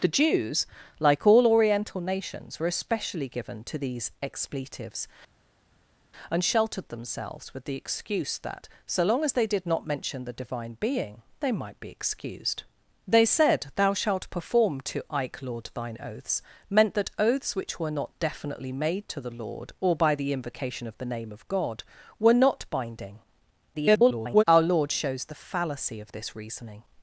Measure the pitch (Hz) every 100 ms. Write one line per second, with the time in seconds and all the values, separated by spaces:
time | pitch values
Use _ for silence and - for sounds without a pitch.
0 | 175 - 311 180 107 139 - - - -
1 | 151 147 214 226 240 226 220 202 208 185
2 | 175 190 - - - - 165 175 - 220
3 | - 175 135 120 - 110 120 143 135 120
4 | - - 139 - - 139 131 - 107 -
5 | - - - _ _ _ _ _ _ _
6 | _ - - 175 175 233 220 - - 117
7 | 117 - 107 - - 131 - 135 - -
8 | - 202 143 - - - - - - -
9 | 175 247 311 - 226 202 175 165 156 143
10 | - 131 123 120 127 123 117 113 226 277
11 | 107 107 _ _ 269 196 104 - - -
12 | - - 123 92 - - - _ _ _
13 | - 226 226 - 302 156 139 - 196 202
14 | 220 190 - 175 - 240 214 135 - 147
15 | - 147 131 - 131 117 - - 120 110
16 | 120 110 - - - - _ 202 220 214
17 | 196 - 214 269 - 196 - - 156 151
18 | 123 _ 156 - 147 - 131 131 156 185
19 | - - 120 120 107 110 - - 185 156
20 | 156 143 139 135 117 - 131 - 117 -
21 | 123 117 113 104 _ 190 143 110 - -
22 | - _ 226 240 262 - - 143 117 117
23 | 98 104 _ _ _ _ _ 151 151 208
24 | 247 120 117 202 214 165 165 175 143 -
25 | 143 131 - 147 - 175 170 143 - 110
26 | 104 107 - 110 110 - 113 104 _ -